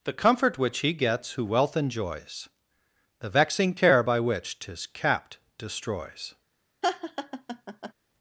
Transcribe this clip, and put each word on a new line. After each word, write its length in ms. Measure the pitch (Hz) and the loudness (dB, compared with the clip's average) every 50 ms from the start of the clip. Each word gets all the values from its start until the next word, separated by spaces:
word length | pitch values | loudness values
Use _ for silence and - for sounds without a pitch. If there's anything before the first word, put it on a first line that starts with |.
| _ | _
The 100 | - | -8
comfort 460 | 131 - - 220 247 247 277 233 - - | -6 4 4 4 4 6 2 0 2 2
which 200 | 131 120 - - | 0 0 0 0
he 120 | - 143 | -2 -2
gets 400 | 175 151 131 117 113 123 - - | 0 2 2 2 2 0 -4 -8
who 120 | - - 117 | -6 -6 -2
wealth 320 | 98 110 123 139 139 - | 0 2 2 2 2 0
enjoys, 720 | 165 147 135 113 113 101 87 78 76 76 - - - - - _ _ _ _ _ _ _ _ _ _ _ _ _ _ | -2 -2 -2 -2 -4 -4 -4 -6 -8 -12 -14 -16 -16 -16 -16 _ _ _ _ _ _ _ _ _ _ _ _ _ _
The 100 | - 104 | -12 0
vexing 440 | 92 139 156 - - - 196 185 | 4 4 4 4 2 0 0 0
care 320 | 180 - 190 175 139 123 | 2 4 6 6 6 6
by 180 | 113 127 120 117 | 6 4 2 2
which 400 | 117 120 110 90 - - - _ | 2 0 0 -2 -4 -10 -12 _
'tis 260 | - - 87 - - | -12 -12 -10 -12 -12
capped 520 | - _ - - 151 127 87 - _ - _ _ _ _ | -14 _ -2 0 0 0 0 -2 _ -20 _ _ _ _
destroys. 800 | - 113 104 - - - 120 104 87 71 - - - - - - _ _ _ _ _ _ _ _ _ - 370 370 - 339 330 _ - 302 - - 262 _ - 240 - _ - 208 _ - 208 _ _ _ _ _ _ | -14 -12 -10 -10 -8 -6 -6 -6 -6 -6 -10 -14 -16 -16 -16 -18 _ _ _ _ _ _ _ _ _ -2 -2 -2 -4 -12 -10 _ -10 -10 -10 -14 -16 _ -14 -16 -14 _ -18 -16 _ -16 -18 _ _ _ _ _ _